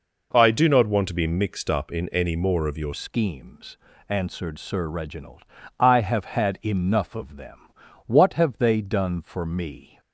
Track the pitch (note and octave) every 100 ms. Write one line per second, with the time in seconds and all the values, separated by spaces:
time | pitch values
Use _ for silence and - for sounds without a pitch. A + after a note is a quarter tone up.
0 | _ _ _ B2 A2+ A2+ D#3 C3+ G#2+ G#2
1 | F#2 E2+ D#2+ F2 G2+ - - D2+ - E2+
2 | F2+ F2+ F2 E2 F#2 F2 D#2 D2 D2+ C#2+
3 | - A#2+ G#2+ C#2 - - - - _ -
4 | - G2+ F#2 - F2 D#2 - G2 E2 E2
5 | D#2 D#2+ C2+ - _ - - _ B2+ B2
6 | G2 A2+ - - G2+ F#2+ A2 G2 F2+ A2
7 | F#2+ A2+ D2 C#2+ C2 - _ _ - -
8 | - B2 F#3 - D#3+ - A#2+ A2 G2 G2+
9 | F#2 F2 - F#2 E2+ F2 E2 C2 C#2 _
10 | _